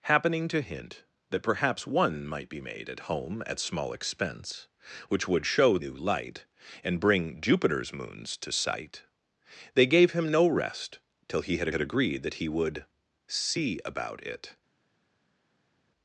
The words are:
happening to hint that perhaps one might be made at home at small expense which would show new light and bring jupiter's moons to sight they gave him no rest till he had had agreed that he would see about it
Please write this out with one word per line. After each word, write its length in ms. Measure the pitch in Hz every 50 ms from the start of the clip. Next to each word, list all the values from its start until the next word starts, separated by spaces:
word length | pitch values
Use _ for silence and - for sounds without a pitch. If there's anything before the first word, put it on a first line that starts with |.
| -
happening 420 | - 151 151 - 170 170 160 165
to 140 | 170 160 156
hint 420 | 131 92 78 67 55 57 - - _ _ _ _ _ _
that 140 | - 92 -
perhaps 420 | 113 107 - 143 131 117 - -
one 400 | - 127 175 180 123 80 73 71
might 240 | 73 76 71 64 -
be 100 | - 73
made 300 | 65 58 55 52 52 -
at 120 | 64 -
home 420 | - - 82 71 64 78 101 113 -
at 140 | - - -
small 340 | - - 90 78 69 62 60
expense 720 | - - - - - 98 78 - - - - - - - _ _ _ _ - - - - _
which 180 | 101 95 -
would 180 | - 90 80 -
show 320 | - - - 139 123 101 87
new 140 | 73 67 65
light 500 | 67 78 98 95 69 58 60 50 - - _ _ _ - - - - -
and 160 | 90 90 85
bring 400 | 90 104 104 92 82 80 64 80
jupiter's 540 | 82 110 160 185 - 104 73 65 58 - -
moons 420 | 69 62 52 50 53 57 - -
to 140 | - - -
sight 520 | - - - - - - 78 76 - - - _ _ _ _ _ _ _ _ - - - - - _
they 100 | 135 131
gave 260 | 135 151 175 175 175
him 180 | - 170 165 156
no 160 | 151 156 175
rest 540 | 170 139 87 64 50 - - - - - - _ _ _ _ _
till 120 | - - 82
he 160 | 78 - 87
had 140 | 78 - 80
had 140 | 78 76
agreed 400 | 76 69 - - 135 90 71 65
that 180 | 69 - - -
he 80 | 82 78
would 380 | 76 82 80 78 76 69 - _ _ _ _ _ _ _ _ -
see 500 | - - - - - 175 156 120 85 64 -
about 400 | - - - 60 55 53 - -
it 320 | - - - - - - _ _ _ _ _ _ _ _ _ _ _ _ _ _ _ _ _ _ _ _ _ _ _ _ _ _ _ _ _